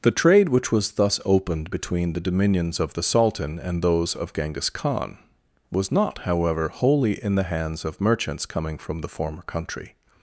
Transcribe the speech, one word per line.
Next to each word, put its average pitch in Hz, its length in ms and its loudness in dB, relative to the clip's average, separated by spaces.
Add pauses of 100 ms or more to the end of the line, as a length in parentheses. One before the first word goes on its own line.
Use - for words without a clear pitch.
The 120 80 6
trade 185 380 6
which 127 220 2
was 107 220 0
thus 101 320 2
opened 90 460 2
between 87 440 -2
the 82 80 -4
dominions 90 580 2
of 78 140 -2
the 82 100 -4
sultan 87 560 0
and 87 240 -2
those 85 320 2
of - 180 -8
Genghis 76 360 -4
Khan - 500 -4 (520)
was 98 200 0
not, 202 280 0
however, 82 500 0
wholly 131 540 0
in 101 120 0
the 98 80 2
hands 80 400 -4
of - 180 -6
merchants 98 440 0
coming 80 320 -6
from 80 240 -6
the 76 80 -6
former 78 340 -6
country. - 540 -10 (260)